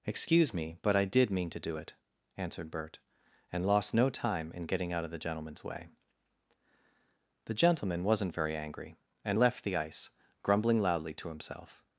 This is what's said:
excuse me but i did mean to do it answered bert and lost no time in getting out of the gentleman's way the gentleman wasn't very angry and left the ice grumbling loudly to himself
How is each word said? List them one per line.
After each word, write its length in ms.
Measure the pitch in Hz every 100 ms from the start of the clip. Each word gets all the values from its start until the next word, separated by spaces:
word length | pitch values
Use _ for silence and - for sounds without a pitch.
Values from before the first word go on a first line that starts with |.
excuse 480 | - - - 165 151
me 240 | 90 80 85
but 140 | 107
i 100 | 98
did 240 | 98 127 117
mean 200 | 95 87
to 80 | 85
do 180 | 85 78
it 160 | 78 - _ _ _ -
answered 340 | 87 - 82
bert 280 | 82 80 - _ _ _ _ _
and 140 | 90
lost 280 | 95 104 -
no 160 | 113 131
time 420 | - 117 87 80
in 100 | 87
getting 260 | 82 90 87
out 140 | 85
of 60 | 82
the 80 | 82
gentleman's 440 | 85 80 78 73
way 260 | 95 85 - _ _ _ _ _ _ _ _ _ _ _ _ _ _ _
the 80 | -
gentleman 500 | 107 170 165 98 87
wasn't 300 | 95 107 95
very 220 | 85 78
angry 400 | 78 76 76 80 - _ _
and 160 | 104 101
left 260 | 120 -
the 120 | 104 87
ice 340 | 80 - - _ _ _
grumbling 380 | - 101 113 113
loudly 340 | 95 85 80
to 140 | 78 85
himself 540 | 78 - 82 87 - _